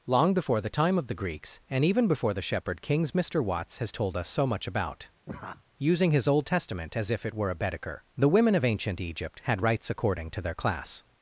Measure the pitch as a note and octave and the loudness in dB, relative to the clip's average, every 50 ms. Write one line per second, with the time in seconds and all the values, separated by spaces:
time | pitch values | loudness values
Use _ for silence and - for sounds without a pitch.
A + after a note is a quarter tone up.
0 | _ - B2+ B2 D3 F#3 G3 F3+ - - B2 G#2+ F2+ G#2+ - D3 D#3 F3 F#3+ F3+ | _ 2 4 4 6 6 4 2 2 2 0 0 0 -2 0 2 2 4 2 0
1 | C3+ A2 G#2+ E2+ G2+ F2+ D#2 D#2 - - - - _ _ C3+ C3 C#3+ E3+ G3 A#3+ | 0 -2 -4 -4 -2 -4 -4 -6 -8 -10 -12 -12 _ _ 0 2 4 4 4 4
2 | A#3+ G3 D#3 - - G#2+ G2+ F#2+ F#2+ - - F#2+ - - F2 - - - C#3+ D#3 | 4 2 2 2 2 0 0 0 -2 -2 -2 -2 -2 -4 -6 -6 -2 0 0 0
3 | E3+ C#3 - F#3 E3+ - - E3 A#2+ F#2+ F2+ E2+ E2+ - - - A#2+ G#2 - - | 0 0 0 -2 -2 0 0 0 0 0 -2 -2 -4 -6 -6 -6 -6 -6 -2 -2
4 | A2 F#2+ E2 F2+ F2+ - - - C#3 C3+ A2 F#2+ - - F#2+ A2 F2+ D2+ C2+ _ | -2 0 0 -2 -2 0 0 0 2 2 0 -2 -4 -4 -2 -2 -2 -2 -4 _
5 | - - _ _ _ - - - - - - - _ _ _ _ C#3 D3+ F3+ E3 | -16 -20 _ _ _ -14 -12 -10 -10 -14 -14 -16 _ _ _ _ 0 0 2 4
6 | F#3 E3+ D3+ C#3 - C#3+ C#3 D3+ D3 - F#3 F3 - - - F2 E2 D#2+ - A#2 | 4 4 4 4 4 4 2 2 2 0 -2 -2 -2 -4 -6 -8 -8 -6 -4 -4
7 | G#2+ G2+ A#2 G2+ - A2 G#2 G#2+ G#2 F#2+ F2+ E2 A2 F#2+ E2+ E2 - F#2+ D2 - | -2 -2 -2 -2 -2 -6 -2 -2 -2 -2 0 -2 -2 -4 -4 -6 -8 -10 -10 -10
8 | _ _ _ - C3 C#3+ E3 G#3+ A#3+ A3+ - - A#2 B2 A2 F#2+ - G#2+ F#2 E2+ | _ _ _ 2 2 4 6 6 4 4 4 4 2 2 0 0 -2 -4 -2 -4
9 | F#2 E2+ D#2+ - E2+ D#2 _ - - - A#2 F#2+ G2+ A2+ A#2 A2 - - A2 - | -4 -6 -4 -6 -6 -8 _ -6 -2 -2 0 2 2 0 0 0 -2 -4 -4 0
10 | - G#2+ F#2 D#2 D#2+ E2 - G#2 F2 - - - - A2+ E2+ - - - - - | 0 0 0 0 -4 -6 -8 -4 -4 -4 -6 -2 -2 -2 -2 -2 -6 -6 -8 -8
11 | _ _ _ _ | _ _ _ _